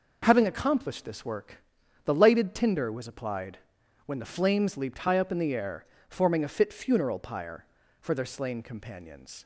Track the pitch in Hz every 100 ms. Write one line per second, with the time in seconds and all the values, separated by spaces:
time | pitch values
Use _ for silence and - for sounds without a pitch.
0 | _ _ - 233 214 - 269 294 - -
1 | - 107 123 107 - - _ _ _ _
2 | - 147 220 233 190 - 233 175 120 113
3 | 117 - 110 98 95 - _ _ _ _
4 | - 135 - - 190 202 202 - 135 -
5 | 180 185 185 175 160 123 98 82 - _
6 | _ - 180 165 147 - 208 - - 233
7 | 135 95 - 104 85 82 _ _ _ _
8 | - 139 123 - 131 120 113 113 113 95
9 | 85 69 67 -